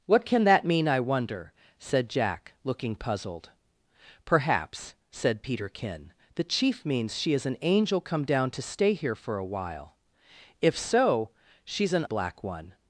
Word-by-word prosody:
"What 225 +5 +6
can 240 -3 +4
that 195 -3 +8
mean, 165 -2 +3
I 135 -3 +4
wonder?" 125 -1 -3 0.2
said 130 -5 -1
Jack, - - -2
looking 125 -3 -4
puzzled. 95 -6 -7 0.7
"Perhaps," - - +1 0.2
said 105 -2 -1
Peterkin, 100 - -7 0.2
"the 170 - -1
chief 255 +7 +1
means 120 -8 -2
she 160 - +1
is 140 - 0
an 130 -3 -3
angel 195 +4 +3
come 160 -3 -3
down 135 -2 +2
to 135 - -8
stay 205 +8 +2
here 155 - -3
for 110 0 -6
a 95 - -5
while. 95 -2 -8 0.6
If 165 -1 +4
so, 230 - +3 0.3
she's 200 -3 -1
an 175 -4 +1
black 105 -9 -5
one!" 90 -2 -9
130 Hz, 160 wpm, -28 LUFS, 105-175 Hz, 0.7 s, that